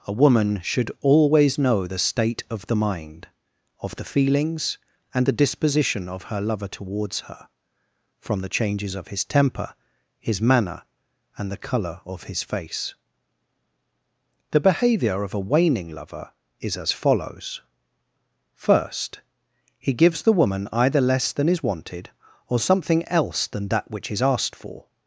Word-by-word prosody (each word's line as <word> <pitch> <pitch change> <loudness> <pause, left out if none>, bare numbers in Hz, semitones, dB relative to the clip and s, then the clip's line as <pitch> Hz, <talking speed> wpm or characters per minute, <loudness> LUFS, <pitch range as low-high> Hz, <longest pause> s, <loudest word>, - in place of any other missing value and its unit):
A - - -3
woman 110 -5 +4
should 120 +6 -1
always 145 0 +5
know 120 -9 +2
the 95 +1 -6
state 115 +3 +1
of 110 -3 -7
the 115 - -1
mind, 85 -7 -3 0.5
of - - -7
the - - -7
feelings, 145 +3 0 0.3
and 125 0 +1
the - - +3
disposition 145 - +1
of 95 0 -9
her 105 -2 -5
lover 105 -2 -3
towards 100 +1 -5
her, - - -16 0.7
from 100 -3 -3
the 95 - -7
changes 100 -3 -2
of 95 - -9
his 100 -1 -2
temper, 140 -3 +1 0.5
his 110 -2 -3
manner, 115 -7 +3 0.6
and 100 -2 -5
the 100 - -9
colour 95 -8 -3
of 95 0 -10
his - - -4
face. - - -5 1.5
The 150 - +4
behaviour 190 - +2
of 100 - -8
a 100 - -2
waning 130 - +2
lover 80 - -12 0.3
is - - -3
as - - 0
follows: - - -1 0.9
first. - - 0 0.6
He 135 - -1
gives 165 +3 +4
the 225 -2 +5
woman 100 - +2
either 130 +6 +3
less 130 0 +2
than 145 +2 0
is 175 -1 +1
wanted, 90 -1 -5 0.4
or 120 -1 +1
something 170 0 +2
else 170 -3 0
than 100 -1 -6
that 110 -3 -1
which 105 0 -7
is 105 - -2
asked 135 -2 +1
for. - - -14
115 Hz, 150 wpm, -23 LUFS, 100-145 Hz, 1.5 s, always